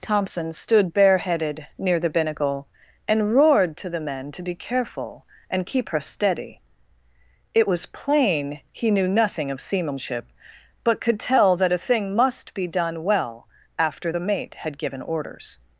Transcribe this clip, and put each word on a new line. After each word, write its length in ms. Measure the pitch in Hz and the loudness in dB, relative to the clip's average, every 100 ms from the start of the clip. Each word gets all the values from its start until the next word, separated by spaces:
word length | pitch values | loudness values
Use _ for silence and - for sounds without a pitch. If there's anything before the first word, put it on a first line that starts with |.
Thompson 500 | - 208 196 - 165 | 0 0 0 -4 -2
stood 420 | - - 220 185 | 0 4 4 4
bareheaded 720 | 202 196 190 185 170 156 147 - - | 4 6 6 2 -2 -2 -6 -12 -4
near 220 | 185 170 | 0 2
the 100 | 160 | 2
binnacle, 580 | 165 156 151 143 139 139 _ _ _ - | 0 0 0 -2 -2 -8 _ _ _ -2
and 280 | 220 208 | 0 4
roared 420 | 240 311 254 180 151 | 6 6 6 2 -2
to 120 | 185 | -6
the 100 | 165 | -6
men 320 | 151 135 139 | -6 -6 -8
to 100 | 143 | -8
be 140 | 180 | -8
careful 720 | 175 - 247 240 - 113 127 _ - _ | -8 -4 -2 -2 -6 -10 -12 _ -20 _
and 160 | 185 | -4
keep 260 | 180 262 - | -2 -4 -2
her 120 | 156 | -2
steady. 580 | - - 202 175 113 - _ _ _ _ _ _ _ _ _ | -2 0 0 0 -8 -16 _ _ _ _ _ _ _ _ _
It 160 | 226 202 | 2 2
was 200 | 175 - | 0 -2
plain 720 | - - 302 240 156 143 147 _ | -6 0 2 4 2 -2 -8 _
he 200 | - 226 | -4 0
knew 180 | 202 185 | 2 2
nothing 420 | 202 214 - 139 | 2 0 -2 -4
of 80 | 135 | -4
seamanship, 720 | - 190 160 135 - 120 - _ - - _ _ | -2 -2 -2 -6 -6 -6 -8 _ -20 -20 _ _
but 160 | - 226 | 0 0
could 180 | 233 220 | 0 -2
tell 380 | - 254 196 175 | 2 4 6 4
that 160 | 185 | 2
a 120 | 175 | 0
thing 300 | - 240 196 | 0 0 0
must 380 | 202 262 - - | 0 0 0 -8
be 160 | - 180 | -6 -4
done 340 | 180 170 165 | -2 -2 -4
well 460 | 170 202 127 117 _ _ _ - | 0 0 -2 -8 _ _ _ -2
after 360 | 160 - 170 | -2 -2 -4
the 100 | 170 | -4
mate 360 | 180 190 123 - | -2 -4 -6 -8
had 200 | 160 143 | -10 -6
given 240 | 139 135 | -8 -6
orders. 600 | - 160 - - - - _ | -6 -6 -6 -12 -12 -14 _